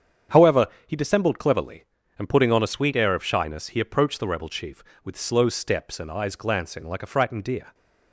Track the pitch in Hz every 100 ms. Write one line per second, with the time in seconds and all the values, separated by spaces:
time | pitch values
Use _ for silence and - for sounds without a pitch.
0 | _ _ _ 156 170 135 110 _ _ 151
1 | 147 208 170 - 151 107 69 - _ _
2 | _ - 107 139 123 113 107 - 143 131
3 | 104 87 - 101 78 76 - 117 110 -
4 | 143 - 104 85 80 - 80 - - _
5 | 98 - - 120 120 - - 90 - -
6 | 78 87 104 - 107 101 87 - 80 95
7 | - 139 123 113 98 127 - _ _ _
8 | _